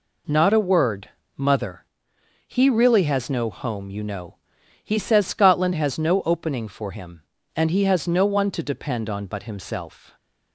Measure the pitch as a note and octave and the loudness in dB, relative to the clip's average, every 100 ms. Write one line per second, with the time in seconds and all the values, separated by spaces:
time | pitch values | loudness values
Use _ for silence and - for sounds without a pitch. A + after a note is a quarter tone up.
0 | _ _ - D3+ F3 A3 F#3 F3+ B2+ G2+ | _ _ -2 2 4 4 4 2 2 -2
1 | - _ _ - C3+ C3+ G#2+ F2 _ _ | -10 _ _ -4 0 2 0 -10 _ _
2 | _ _ _ _ _ - C4+ A3+ A#3+ A#3 | _ _ _ _ _ 2 2 4 4 4
3 | D3+ C3+ - C3 A2+ - B2+ G#2 G2 G2 | 2 0 0 -2 -2 -4 -6 -6 -6 -6
4 | G#2+ G2 F2 _ _ _ _ _ _ G#3+ | -6 -6 -8 _ _ _ _ _ _ -4
5 | - G#3+ F#3+ - G3 E3+ F#3 E3 D3 C#3+ | 2 2 2 4 4 4 0 0 -2 0
6 | D#3 F#3+ - E3+ D#3+ C3 G#2+ - G2+ F#2 | 0 0 0 -2 -2 -4 -6 -8 -8 -8
7 | F2 E2+ _ _ _ - D#3+ F#3 F#3+ F#3 | -12 -14 _ _ _ -2 0 2 2 0
8 | - F3 G3+ G3+ G3+ F3+ C#3+ C3 - A#2+ | 0 0 2 2 0 -2 -6 -6 -4 -4
9 | G#2+ G2+ G2 G2+ A2+ G2+ - G2+ E2 - | -2 -4 -6 -8 -8 -10 -6 -8 -8 -16
10 | - _ _ _ _ | -20 _ _ _ _